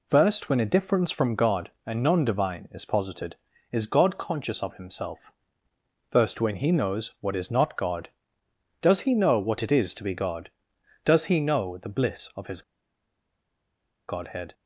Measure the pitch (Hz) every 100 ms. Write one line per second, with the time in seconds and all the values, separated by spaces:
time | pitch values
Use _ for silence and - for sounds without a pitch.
0 | _ 143 185 208 - 131 107 190 - 190
1 | 180 - 127 110 117 95 - _ - 113
2 | 131 180 123 101 95 87 - - - 107
3 | 95 - 87 - _ _ _ 117 107 143
4 | 190 185 - 156 120 107 95 - 90 -
5 | 87 82 - _ _ _ _ _ _ _
6 | _ 127 110 - 110 98 143 175 98 101
7 | 107 _ 101 95 90 120 131 - 90 87
8 | 87 _ _ _ _ _ _ _ 170 190
9 | - 233 185 113 98 110 110 143 92 -
10 | 98 90 95 85 87 _ _ _ _ _
11 | - 160 - 170 147 143 92 90 101 101
12 | 120 - - - 98 95 - _ _ _
13 | _ _ _ _ _ _ _ _ _ _
14 | - 87 87 90 87 -